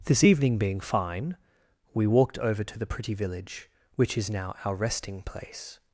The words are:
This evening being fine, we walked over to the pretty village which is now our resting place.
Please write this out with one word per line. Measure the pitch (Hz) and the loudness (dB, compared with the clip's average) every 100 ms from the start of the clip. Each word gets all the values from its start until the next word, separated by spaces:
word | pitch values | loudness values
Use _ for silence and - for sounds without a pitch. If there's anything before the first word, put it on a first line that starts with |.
This | - 139 | 2 6
evening | 202 165 139 110 | 6 6 4 2
being | 101 95 | 0 -2
fine, | - 110 87 90 151 180 _ _ _ _ _ | 0 0 0 -4 -6 -8 _ _ _ _ _
we | 113 107 | 0 4
walked | 120 127 - | 4 4 0
over | 120 107 | -2 -2
to | 104 113 | -6 -6
the | 110 | -8
pretty | - 117 | -6 -6
village | 101 98 90 92 - - _ _ - | -4 -4 -6 -10 -16 -18 _ _ 0
which | 120 - | 0 0
is | 101 | -2
now | 104 92 - | -4 -6 -6
our | 101 | -6
resting | 98 113 - - 95 | -2 -2 -4 -8 -10
place. | - - - - - - _ | -10 -12 -14 -16 -16 -20 _